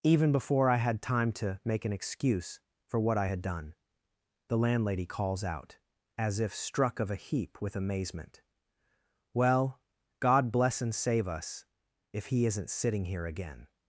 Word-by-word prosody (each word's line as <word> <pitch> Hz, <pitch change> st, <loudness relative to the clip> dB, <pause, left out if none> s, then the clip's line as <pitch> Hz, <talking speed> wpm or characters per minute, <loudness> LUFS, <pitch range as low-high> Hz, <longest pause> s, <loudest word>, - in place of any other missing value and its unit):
Even 155 Hz, -1 st, +6 dB
before 135 Hz, -1 st, +4 dB
I 125 Hz, -, +6 dB
had 115 Hz, -2 st, +1 dB
time 120 Hz, -2 st, +2 dB
to 95 Hz, -1 st, -4 dB
make 110 Hz, -1 st, -1 dB
an 110 Hz, -, 0 dB
excuse 100 Hz, 0 st, -2 dB, 0.3 s
for 115 Hz, -, 0 dB
what 110 Hz, 0 st, +2 dB
I 100 Hz, -1 st, +1 dB
had 95 Hz, -1 st, -2 dB
done, 85 Hz, -4 st, -6 dB, 0.7 s
the 115 Hz, -, +1 dB
landlady 110 Hz, -6 st, +2 dB
calls 95 Hz, +1 st, -3 dB
out, 80 Hz, -5 st, -6 dB, 0.4 s
as 110 Hz, -1 st, -1 dB
if 110 Hz, -4 st, -1 dB
struck 130 Hz, -3 st, 0 dB
of 105 Hz, -2 st, -1 dB
a 100 Hz, -, -2 dB
heap 95 Hz, -, -5 dB
with 100 Hz, -1 st, -5 dB
amazement: 95 Hz, -4 st, -5 dB, 0.9 s
"Well, 130 Hz, +2 st, +3 dB, 0.4 s
God 125 Hz, -2 st, +5 dB
bless 125 Hz, 0 st, +3 dB
and 115 Hz, -2 st, -1 dB
save 115 Hz, -3 st, +1 dB
us, -, -, -6 dB, 0.5 s
if 105 Hz, 0 st, -6 dB
he 125 Hz, -3 st, +2 dB
isn't 105 Hz, -4 st, -1 dB
sitting 105 Hz, -6 st, 0 dB
here 90 Hz, -2 st, -5 dB
again!" 80 Hz, -7 st, -9 dB
110 Hz, 165 wpm, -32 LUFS, 95-120 Hz, 0.9 s, Even